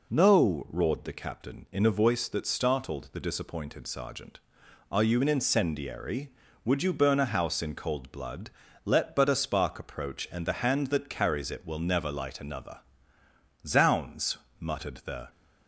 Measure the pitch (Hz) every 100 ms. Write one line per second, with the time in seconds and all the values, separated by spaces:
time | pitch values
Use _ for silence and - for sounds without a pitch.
0 | _ 127 196 196 113 76 - 85 82 76
1 | - - 76 - - 57 - 98 110 98
2 | 113 120 - 104 - - 123 135 - 73
3 | 64 - 87 - 82 82 73 - 65 -
4 | 60 58 - - _ _ - - _ 101
5 | 113 120 143 147 - 117 87 73 67 58
6 | 64 113 143 _ _ _ 113 143 185 170
7 | 143 139 131 101 82 - 78 73 82 73
8 | 65 71 64 71 107 - - - 101 143
9 | - - 139 135 - 98 87 - - -
10 | 71 - - 87 85 85 123 139 135 139
11 | - - 98 73 67 67 78 78 85 90
12 | 76 71 67 - 73 67 58 - _ _
13 | _ _ _ _ _ _ 78 123 160 101
14 | 65 - - - _ _ 82 71 73 67
15 | - 64 60 _ _ _